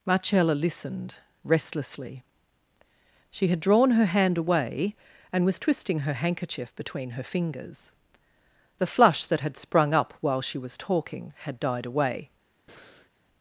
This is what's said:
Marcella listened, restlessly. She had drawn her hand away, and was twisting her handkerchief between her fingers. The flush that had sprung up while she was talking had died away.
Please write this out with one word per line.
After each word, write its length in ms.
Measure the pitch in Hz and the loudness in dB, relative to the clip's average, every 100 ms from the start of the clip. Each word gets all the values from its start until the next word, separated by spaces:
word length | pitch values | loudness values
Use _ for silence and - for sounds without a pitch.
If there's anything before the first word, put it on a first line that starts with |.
Marcella 500 | - 185 - 196 165 | 2 0 4 4 4
listened, 640 | 143 165 - 139 127 123 - _ _ | 2 -2 -4 -8 -8 -10 -14 _ _
restlessly. 800 | 139 160 - 156 - - 131 131 _ _ _ _ _ _ _ _ _ _ _ | 0 0 0 -8 -8 -10 -12 -14 _ _ _ _ _ _ _ _ _ _ _
She 200 | - 180 | -2 0
had 100 | 170 | 0
drawn 320 | 190 214 262 | 4 6 6
her 160 | 233 208 | 4 4
hand 280 | 196 190 | 4 2
away, 600 | 170 165 170 123 - 202 - _ _ _ | 2 2 2 0 -2 -4 -6 _ _ _
and 140 | 190 | 0
was 140 | 180 185 | 2 2
twisting 400 | - - - 160 | 0 0 0 -2
her 140 | 143 | -2
handkerchief 640 | 123 170 175 175 - 123 | -2 -2 -2 -6 -8 -10
between 360 | - - 147 127 | -10 -8 -8 -8
her 120 | 120 | -8
fingers. 680 | 123 180 170 135 139 139 - _ _ _ _ _ _ _ _ _ | -4 -2 -2 -4 -12 -16 -20 _ _ _ _ _ _ _ _ _
The 80 | 180 | -4
flush 380 | - 226 - | 6 6 6
that 160 | - 160 | -2 -2
had 140 | 147 | -2
sprung 380 | - - 170 147 | -8 0 2 4
up 220 | 156 123 - | 2 0 -4
while 220 | 151 131 | -2 -2
she 160 | - 139 | -4 -8
was 180 | 123 | -10
talking 580 | - - 180 - 127 120 - | -12 -2 -2 -2 -12 -14 -12
had 220 | - 127 | -12 -4
died 260 | 139 123 | -4 -4
away. 460 | 120 135 135 117 - _ _ _ _ - - - _ _ _ _ | -4 0 0 -2 -10 _ _ _ _ -20 -20 -20 _ _ _ _